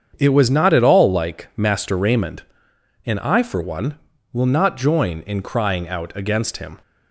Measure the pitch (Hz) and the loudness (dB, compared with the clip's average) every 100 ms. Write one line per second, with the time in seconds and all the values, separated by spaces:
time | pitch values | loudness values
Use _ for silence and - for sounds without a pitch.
0 | _ - 143 139 123 143 185 147 123 190 | _ 0 4 4 4 4 4 6 6 6
1 | 120 90 82 85 - - 104 101 - 92 | 4 2 -2 -6 -14 -2 0 0 -2 0
2 | 101 120 85 - - _ _ _ _ _ | 2 0 -2 -8 -20 _ _ _ _ _
3 | - 104 127 202 240 90 85 80 123 - | -8 -6 -2 -2 0 -4 -4 -6 -6 -8
4 | _ _ _ 117 127 143 190 123 135 165 | _ _ _ -2 0 2 0 0 0 0
5 | 101 80 90 101 - 120 104 92 85 87 | 0 -4 -6 -6 -4 -4 -2 -2 -4 -8
6 | 85 - 98 107 113 - 82 82 _ _ | -8 -8 -2 -2 -4 -8 -14 -16 _ _
7 | _ | _